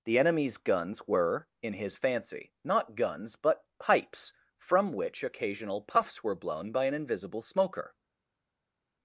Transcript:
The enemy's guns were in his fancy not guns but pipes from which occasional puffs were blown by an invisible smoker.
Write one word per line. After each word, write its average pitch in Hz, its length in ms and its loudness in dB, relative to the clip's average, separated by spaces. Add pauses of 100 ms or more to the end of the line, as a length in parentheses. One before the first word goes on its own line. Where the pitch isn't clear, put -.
The 113 120 4
enemy's 147 400 4
guns 95 500 0
were 95 400 2 (140)
in 110 120 -6
his 98 240 -4
fancy - 560 -2 (100)
not 175 320 0
guns 101 400 -2
but - 300 0 (140)
pipes - 540 2 (240)
from 185 360 2
which 90 300 -4
occasional 104 580 -4
puffs - 420 -2
were 104 120 0
blown 87 360 -6
by 131 140 0
an 135 80 0
invisible 113 480 -6
smoker. - 540 -2 (1080)